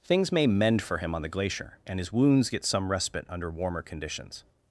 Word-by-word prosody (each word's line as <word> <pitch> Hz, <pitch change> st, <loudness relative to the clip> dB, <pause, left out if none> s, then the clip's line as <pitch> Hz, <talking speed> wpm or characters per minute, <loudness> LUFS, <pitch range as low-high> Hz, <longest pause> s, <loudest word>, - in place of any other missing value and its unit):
Things 185 Hz, +1 st, +3 dB
may 160 Hz, -5 st, +4 dB
mend 110 Hz, +1 st, +4 dB
for 100 Hz, -, -3 dB
him 85 Hz, -1 st, -5 dB
on 85 Hz, -, -3 dB
the 80 Hz, -, -6 dB
glacier, 95 Hz, +3 st, -4 dB
and 95 Hz, -, -6 dB
his 90 Hz, -1 st, -6 dB
wounds 130 Hz, +1 st, +5 dB
get 110 Hz, -, -5 dB
some 95 Hz, -1 st, +1 dB
respite 95 Hz, -2 st, -1 dB
under 85 Hz, -2 st, -7 dB
warmer 85 Hz, 0 st, -4 dB
conditions. 75 Hz, -2 st, -9 dB
95 Hz, 215 wpm, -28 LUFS, 85-115 Hz, -, wounds